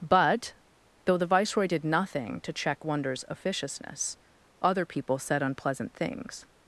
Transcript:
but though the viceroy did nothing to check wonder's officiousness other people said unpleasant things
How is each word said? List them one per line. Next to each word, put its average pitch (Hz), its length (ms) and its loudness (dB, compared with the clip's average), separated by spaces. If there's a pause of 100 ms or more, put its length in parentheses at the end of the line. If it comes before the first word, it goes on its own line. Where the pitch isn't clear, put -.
but 180 540 4 (500)
though 185 120 4
the 175 100 0
viceroy 196 400 4
did 160 180 0
nothing 151 560 0
to - 100 -8
check 156 360 -4
wonder's 143 420 -2
officiousness - 880 -6 (440)
other 185 240 2
people 135 340 -2
said 143 240 0
unpleasant 135 500 -2
things - 540 -8 (200)